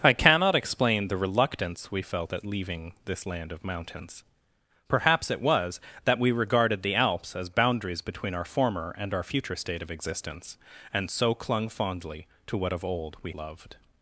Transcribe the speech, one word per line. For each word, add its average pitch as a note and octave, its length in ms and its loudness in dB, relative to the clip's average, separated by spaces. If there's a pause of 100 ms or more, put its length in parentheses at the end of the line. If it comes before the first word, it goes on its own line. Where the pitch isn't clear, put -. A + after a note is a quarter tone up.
I C#3 100 8
cannot E3+ 420 6
explain A2 540 2
the G2 80 0
reluctance F#2+ 720 0
we G2 100 -2
felt F2 320 -4
at F2+ 100 -6
leaving F2+ 500 -6 (120)
this F#2+ 220 -6
land E2 240 -6
of D#2+ 120 -10
mountains; E2+ 600 -8 (640)
perhaps D#3+ 420 2
it - 100 -2
was, G2 400 0 (260)
that B2+ 120 4
we B2 140 4
regarded A2+ 500 2
the G2+ 140 0
Alps G#2 400 0
as F#2 160 -6
boundaries A2+ 500 2
between G2+ 320 -4
our F2 120 -2
former G2 520 0
and G2+ 160 -4
our F#2 80 0
future C3 340 -4
state E2+ 280 -6
of D#2+ 80 -8
existence, D#2+ 680 -8 (340)
and G2 200 -2
so A#2 240 2
clung A2 340 -2
fondly E2+ 560 -4 (220)
to A2+ 100 -4
what F#2 160 0
of F2 100 -4
old E2+ 380 -4
we E2+ 120 -8
loved. D#2 420 -12 (260)